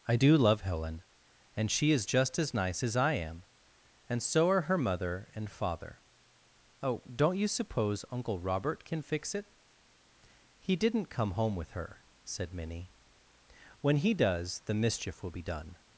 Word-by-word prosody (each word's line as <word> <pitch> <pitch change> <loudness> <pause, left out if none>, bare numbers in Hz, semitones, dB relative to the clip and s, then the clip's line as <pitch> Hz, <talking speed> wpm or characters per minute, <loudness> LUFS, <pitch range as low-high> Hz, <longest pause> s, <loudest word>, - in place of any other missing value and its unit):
I 115 - +4
do 140 +6 +8
love 110 -5 +6
Helen, 80 -2 -5 0.5
and 110 0 0
she 150 +1 +4
is 125 -10 +3
just 130 - +2
as 155 -4 0
nice 95 +6 -1
as 120 -1 -1
I 150 +5 +4
am, 85 - -5 0.7
and 120 -1 -1
so 160 +3 +4
are 190 -1 +5
her 185 +4 +1
mother 90 - -2
and 110 -1 -7
father. - - -6 0.8
Oh, - - -1
don't 155 +9 +3
you 210 +1 +2
suppose 115 - -1
Uncle 115 -6 -4
Robert 95 - -2
can 160 -2 -4
fix 150 +6 -3
it?" 205 0 -4 1.1
"He 190 -1 +1
didn't 225 0 +2
come 110 -8 -2
home 110 +3 0
with 85 -3 -7
her," - - -10 0.2
said - - -6
Minnie. 85 +1 -9 0.9
"When 145 +1 +5
he 215 +9 +3
does 90 - +1
the 110 - -1
mischief 110 +1 -1
will 90 - -6
be 85 +1 -10
done. 80 +1 -8
115 Hz, 170 wpm, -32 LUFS, 90-155 Hz, 1.1 s, do